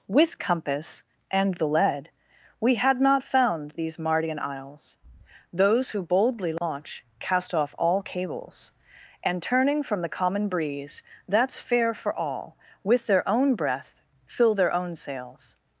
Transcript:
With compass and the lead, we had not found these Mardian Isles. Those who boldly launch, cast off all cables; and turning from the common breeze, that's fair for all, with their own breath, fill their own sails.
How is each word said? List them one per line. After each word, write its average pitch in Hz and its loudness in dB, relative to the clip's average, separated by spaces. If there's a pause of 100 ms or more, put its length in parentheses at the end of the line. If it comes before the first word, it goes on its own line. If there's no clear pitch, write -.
With 294 4
compass 151 -2 (260)
and 196 2
the 160 0
lead, 151 2 (500)
we 254 2
had 247 2
not 269 4
found 185 0
these 160 -6
Mardian 160 0
Isles. 139 -10 (560)
Those 208 4
who 208 -2
boldly 190 2
launch, 151 -6 (140)
cast - -2
off 151 0
all 180 2
cables; - -8 (500)
and 180 -2
turning 277 2
from 196 -2
the 170 -4
common 196 0
breeze, 147 -4 (260)
that's 226 0
fair 233 0
for - -4
all, 143 -6 (260)
with 233 2
their 190 2
own 262 2
breath, 139 -4 (240)
fill 226 2
their 190 2
own 175 -2
sails. 131 -8 (240)